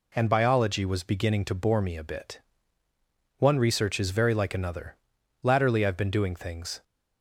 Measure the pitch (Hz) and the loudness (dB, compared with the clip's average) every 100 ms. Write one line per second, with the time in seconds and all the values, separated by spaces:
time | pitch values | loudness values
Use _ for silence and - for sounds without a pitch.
0 | _ - 113 110 117 131 110 101 95 92 | _ -2 2 4 4 4 2 0 -2 -2
1 | - 101 110 107 98 92 107 110 92 82 | -2 0 2 0 -2 -2 0 0 0 -6
2 | 78 78 - - _ _ _ _ _ _ | -8 -10 -12 -20 _ _ _ _ _ _
3 | _ _ _ _ 135 147 117 - 104 - | _ _ _ _ 2 4 2 2 -2 -2
4 | 95 98 120 110 98 95 90 85 - - | -2 0 0 0 -2 -2 -6 -8 -14 -18
5 | _ _ _ _ 123 135 135 113 101 87 | _ _ _ _ 2 4 4 4 2 0
6 | 101 104 98 87 92 85 85 - _ _ | 0 0 -2 -4 -10 -10 -10 -12 _ _
7 | _ _ | _ _